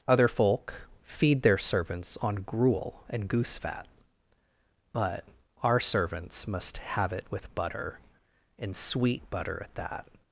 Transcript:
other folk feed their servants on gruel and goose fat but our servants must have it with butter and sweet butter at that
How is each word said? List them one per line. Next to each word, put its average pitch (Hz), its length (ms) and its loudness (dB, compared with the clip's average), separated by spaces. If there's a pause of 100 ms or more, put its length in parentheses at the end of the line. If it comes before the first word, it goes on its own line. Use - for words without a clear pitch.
other 127 200 6
folk - 600 0 (160)
feed 147 400 2
their 101 140 6
servants 90 640 -2
on 104 160 -2
gruel 110 720 -2
and 110 200 -6
goose 120 280 0
fat - 300 -8 (1040)
but 98 320 -4 (380)
our 123 180 2
servants 90 680 0
must 98 320 -2
have 95 340 -4
it - 180 -8
with - 240 -10
butter - 440 -6 (600)
and 98 160 -6
sweet - 540 2
butter 85 340 -6
at - 120 -18
that - 320 -10 (240)